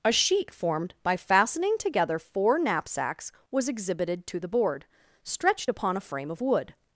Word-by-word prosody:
"A 220 - +5
sheet 380 +10 +4
formed 170 0 -3
by 180 +1 +2
fastening 225 - +4
together 170 - 0
four 195 - +2
knapsacks 335 - -2 0.2
was 270 +1 0
exhibited 180 -7 -3
to 180 - -5
the 180 - -8
Board, 235 +6 0 0.4
stretched 380 -7 +1
upon 195 -6 0
a - - -3
frame 140 -4 -8
of 165 - -8
wood. 255 0 0
195 Hz, 165 wpm, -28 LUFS, 175-270 Hz, 0.4 s, A